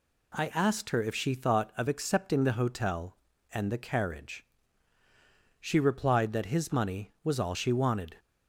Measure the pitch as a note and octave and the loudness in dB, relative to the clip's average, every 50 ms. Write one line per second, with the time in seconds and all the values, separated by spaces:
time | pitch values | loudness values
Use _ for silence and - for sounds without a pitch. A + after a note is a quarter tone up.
0 | _ _ _ _ _ _ - - D#3 - - E3 F#3 G#3+ G#3+ - - - - A#2+ | _ _ _ _ _ _ -4 -4 -4 -2 0 2 2 2 2 0 -4 -2 0 0
1 | G#2+ A2 - - - C#3 C3 B2+ - B2+ A2+ A2 G#2+ - _ - B2 C#3 C#3+ - | 0 0 -4 -2 -2 -2 -2 0 2 2 4 4 2 0 _ -2 -2 -2 -2 -2
2 | - - - F#3 F#3 - D#3+ C#3 C3 C3+ A2 A2 B2 B2 B2 - A#2+ G2 F2 E2 | -2 0 0 0 2 2 2 2 4 2 2 2 0 -2 0 -2 -2 0 0 -2
3 | E2+ F2+ _ _ _ _ _ _ _ _ - A2+ G2+ G2+ A2+ B2 - - - B2 | -6 -10 _ _ _ _ _ _ _ _ -4 -2 -2 -2 -2 -4 -4 -2 0 0
4 | G#2 F2+ D#2+ - - - - - _ _ _ _ _ _ _ _ _ _ _ _ | 0 0 -4 -8 -12 -14 -16 -16 _ _ _ _ _ _ _ _ _ _ _ _
5 | _ _ _ _ _ _ _ _ _ _ _ _ - - - D#3+ C#3 C#3 C3 C3 | _ _ _ _ _ _ _ _ _ _ _ _ -6 2 2 4 4 4 2 2
6 | - C3+ B2 A#2+ A2+ A2 A2 A2+ G2+ F#2+ C3 E3+ D#3 - - C3 A2 F#2+ F#2 G2 | 2 4 4 4 2 2 -2 -4 -2 0 -2 -2 -2 0 0 0 0 0 -4 -6
7 | G#2+ - _ _ _ D#3 D3 B2+ G2 F2 F2 - - B2 A#2+ B2 C3 B2+ A2+ G2+ | -8 -12 _ _ _ -2 0 0 -2 -2 -2 -2 0 0 0 2 2 0 0 -2
8 | F2 D#2+ - - _ _ _ _ _ | -4 -8 -12 -20 _ _ _ _ _